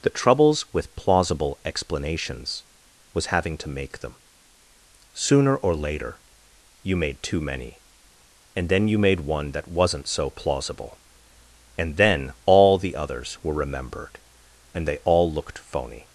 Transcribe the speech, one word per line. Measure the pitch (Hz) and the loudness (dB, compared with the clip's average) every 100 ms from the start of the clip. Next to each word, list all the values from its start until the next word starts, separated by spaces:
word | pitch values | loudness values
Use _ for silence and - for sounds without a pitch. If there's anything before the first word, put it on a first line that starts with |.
The | - | -2
troubles | - 123 135 151 151 - | 0 2 6 4 4 -2
with | 90 - | -4 -4
plausible | - - 92 90 80 73 71 | -6 2 4 4 -2 -4 -4
explanations | 78 - - 76 71 82 - 60 - - _ _ _ _ _ | -8 -8 -6 -6 -4 -6 -6 -10 -10 -12 _ _ _ _ _
was | 98 - | -6 -2
having | 90 82 78 | -2 -2 -8
to | 78 | -8
make | 69 69 - | -10 -10 -12
them. | 62 - _ _ _ _ _ _ _ _ _ | -16 -16 _ _ _ _ _ _ _ _ _
Sooner | - - 143 139 135 | -8 4 4 4 2
or | 95 | 0
later, | 80 73 76 62 - _ _ _ _ _ _ | 0 -2 -6 -8 -12 _ _ _ _ _ _
you | 95 | -4
made | 90 76 71 | -2 -2 -4
too | - 87 | -6 -4
many, | 73 65 60 - _ _ _ _ _ _ _ | -4 -8 -12 -18 _ _ _ _ _ _ _
and | 95 87 | -6 0
then | 95 107 | 2 4
you | 107 | 4
made | 98 92 | 4 2
one | 71 76 73 | 0 -4 -4
that | 71 - | -8 -6
wasn't | 87 90 71 - | 2 2 0 -6
so | - 69 | -4 -4
plausible, | - 80 67 - - - - _ _ _ - _ _ _ - | -4 -4 -2 -4 -10 -14 -16 _ _ _ -20 _ _ _ -6
and | 82 76 | -6 4
then | 104 80 65 - | 4 4 -4 -4
all | - 95 98 95 | 6 8 8 6
the | 95 | 0
others | 73 73 62 62 - | -4 -6 -8 -10 -8
were | 80 | -6
remembered, | 76 71 67 64 - 55 - _ _ - _ _ | -4 -4 -6 -8 -12 -14 -18 _ _ -20 _ _
and | 87 78 | -6 -4
they | 73 | -2
all | - 85 85 | 2 4 2
looked | 78 - - | -2 -8 -18
phony. | - 69 60 58 - | -10 -8 -8 -14 -20